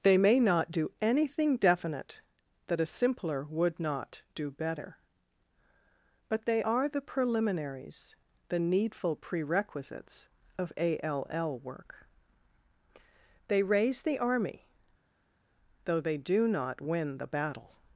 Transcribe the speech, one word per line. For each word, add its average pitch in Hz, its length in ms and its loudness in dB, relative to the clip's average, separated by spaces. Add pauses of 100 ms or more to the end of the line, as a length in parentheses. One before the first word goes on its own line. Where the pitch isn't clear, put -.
They 190 140 6
may 208 220 6
not 180 320 4
do 156 200 0 (100)
anything 285 560 2
definite 175 640 0 (460)
that 165 140 0
a 160 40 4
simpler 165 580 -2
would 160 360 0
not 147 440 -4 (100)
do 147 160 -4
better; 156 480 -6 (1300)
but 220 180 -2
they 226 180 2
are 247 260 0
the 285 140 -4
preliminaries, 196 1120 -2 (320)
the 175 140 -2
needful 180 560 0
prerequisites - 1120 -4 (280)
of 175 200 -4
ALL 156 840 -2
work. - 480 -16 (1400)
They 202 120 4
raise 208 400 2
the 294 180 0
army, 240 500 -2 (1160)
though 165 140 0
they 151 180 -2
do 202 300 2
not 131 320 -2
win 147 380 -2
the 123 100 -6
battle. 147 500 -6 (180)